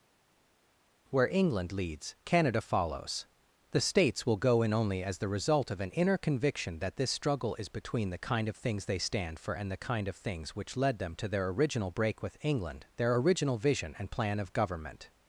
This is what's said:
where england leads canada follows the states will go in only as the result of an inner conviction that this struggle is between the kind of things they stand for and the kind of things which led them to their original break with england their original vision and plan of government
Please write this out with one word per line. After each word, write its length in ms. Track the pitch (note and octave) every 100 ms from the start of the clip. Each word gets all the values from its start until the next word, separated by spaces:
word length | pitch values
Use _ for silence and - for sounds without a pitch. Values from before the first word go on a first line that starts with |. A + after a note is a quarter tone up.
| _ _ _ _ _ _ _ _ _ _ _
where 200 | C3+ B2
england 420 | F#3 F#3 G#2 F2+
leads 460 | G2 F2+ D#2 - -
canada 360 | - E3+ D3+ A2
follows 680 | - G#2+ E2+ C2+ - - - _ _ _ _
the 80 | C#3+
states 480 | - - D3+ - -
will 80 |
go 260 | G#2+ C3 A#2
in 120 | A2+
only 320 | A2 G#2+ F#2+
as 140 | F#2+ F#2+
the 100 | G2+
result 420 | G2+ - D#3 B2
of 80 | F#2
an 120 | F#2+
inner 260 | - F#3 F#3
conviction 600 | - C3 C#3+ - - D#2+
that 180 | F#2+ -
this 140 | C3
struggle 440 | - D3+ C#3 A2+
is 140 | - G#2+
between 400 | A2+ - B2 G2+
the 100 | F2+
kind 300 | - A#2 G#2+
of 80 | -
things 300 | C3 G#2 -
they 120 | F#2
stand 400 | - A2+ E2+ D#2+
for 140 | -
and 180 | F#2+ G2
the 60 | F#2+
kind 320 | - A#2 G2
of 80 | -
things 400 | A#2+ E2+ D#2 -
which 180 | -
led 240 | B2+ C3+ G#2
them 160 | F2+
to 140 | E2+ G#2
their 180 | G2+ F#2
original 440 | F#2+ D3 B2 F#2+
break 300 | F2 A2 -
with 160 | G2+ -
england 440 | D3+ C#3 E2+ C2 - -
their 180 | A#2+
original 420 | A#2+ C#3+ F#3 C#3+ A#2
vision 380 | C#3 B2+ E2 -
and 120 | G2+
plan 280 | - G#2+ G#2
of 140 | G2
government 580 | - G#2 E2+ D2+ A#1+ - _